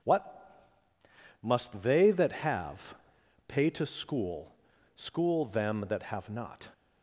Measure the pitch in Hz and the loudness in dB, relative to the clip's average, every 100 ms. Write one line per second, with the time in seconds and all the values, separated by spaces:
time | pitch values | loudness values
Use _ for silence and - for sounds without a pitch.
0 | - 98 - - - - _ _ _ _ | 4 2 2 -18 -20 -20 _ _ _ _
1 | - - - - 110 120 - 101 110 147 | -20 -20 -20 -10 0 0 0 -2 4 6
2 | 202 185 156 - 156 110 78 71 - - | 6 6 2 2 -2 -2 -6 -10 -16 -20
3 | _ _ _ _ - 139 151 - 156 - | _ _ _ _ -4 0 0 0 -6 -6
4 | - 143 90 80 78 _ _ _ _ - | -4 -4 -2 -6 -12 _ _ _ _ -16
5 | - - 175 165 127 107 107 107 101 104 | -8 -2 0 2 0 0 0 -2 -2 -2
6 | - 104 101 110 107 - - - _ _ | -2 -8 -6 -8 -8 -12 -18 -20 _ _